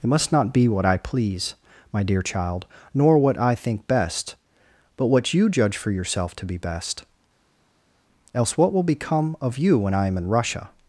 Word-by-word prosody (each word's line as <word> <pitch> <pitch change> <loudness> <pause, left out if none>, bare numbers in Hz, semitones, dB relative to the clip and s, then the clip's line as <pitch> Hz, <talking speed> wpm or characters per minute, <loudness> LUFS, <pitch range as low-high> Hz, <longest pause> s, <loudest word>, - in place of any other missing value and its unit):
"It - - -1
must 145 +2 +2
not 150 -3 +3
be 125 -2 +5
what 100 -4 0
I 95 -1 +4
please, 100 -4 -3 0.4
my 105 - -1
dear 95 -1 0
child, 90 0 -4 0.3
nor 150 +3 +6
what 140 -2 +3
I 120 +1 +2
think 110 -3 -5
best, 105 -11 -1 0.6
but - - +1
what 130 0 +3
you 205 +6 +4
judge 110 - +1
for 105 - -4
yourself 90 -1 -3
to - - -10
be 90 -1 -6
best; 85 -1 -6 1.3
else 120 -3 0
what 170 +5 +4
will 185 -1 +2
become 155 0 -1
of 130 0 -4
you 180 -4 +4
when 100 -1 -1
I 100 0 +1
am 95 -1 -2
in 90 -1 -5
Russia? 115 +3 -1
115 Hz, 195 wpm, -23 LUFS, 95-140 Hz, 1.3 s, nor